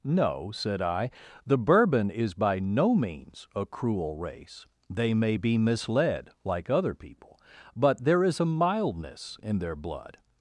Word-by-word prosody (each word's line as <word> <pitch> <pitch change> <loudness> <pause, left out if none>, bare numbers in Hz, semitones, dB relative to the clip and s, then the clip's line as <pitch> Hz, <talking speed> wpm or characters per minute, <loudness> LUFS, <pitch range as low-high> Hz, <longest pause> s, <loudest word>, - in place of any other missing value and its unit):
No, 145 - 0
said 105 -3 -4
I, 90 +8 -2 0.3
the 140 - +3
Bourbon 125 - +5
is 110 -1 -3
by 100 +1 +1
no 105 - +2
means 80 - -4
a 100 - -3
cruel 95 -12 -4
race: 85 +3 -12 0.2
they 115 -1 0
may 110 0 +2
be 115 +1 +1
misled, 115 0 +1
like - - -4
other - - +1
people; - - -22 0.3
but 130 +1 +2
there 175 +4 +5
is 180 -4 +1
a 170 - +2
mildness 165 - -2
in 105 -1 -3
their 85 -3 -5
blood. 75 - -11
110 Hz, 155 wpm, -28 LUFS, 95-140 Hz, 0.3 s, Bourbon